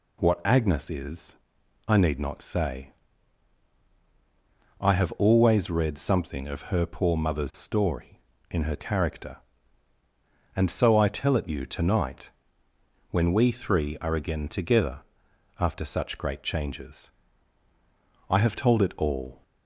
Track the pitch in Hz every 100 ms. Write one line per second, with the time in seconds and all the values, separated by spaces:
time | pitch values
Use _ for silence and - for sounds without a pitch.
0 | _ _ 87 87 - 127 104 73 - 73
1 | 69 82 - - _ _ _ _ - 107
2 | 87 69 71 - - 90 76 65 65 _
3 | _ _ _ _ _ _ _ _ _ _
4 | _ _ _ _ _ _ _ _ 98 92
5 | 85 - 104 117 117 110 92 82 78 73
6 | - 95 85 69 69 71 - 92 85 -
7 | 90 80 78 76 71 - - 107 98 64
8 | - - _ _ _ 85 76 76 - 101
9 | 82 - 67 67 _ _ _ _ _ _
10 | _ _ _ _ _ - 95 - 120 107
11 | 101 - 139 123 87 73 65 - 85 107
12 | 69 - - _ _ _ _ _ _ _
13 | _ 87 85 98 123 117 - 92 73 78
14 | 82 80 73 78 73 - 85 117 76 64
15 | _ _ _ _ _ - 85 - - -
16 | 73 - 73 69 - 80 73 67 65 -
17 | - _ _ _ _ _ _ _ _ _
18 | _ _ _ 98 113 - 123 117 95 -
19 | 76 67 64 - _ _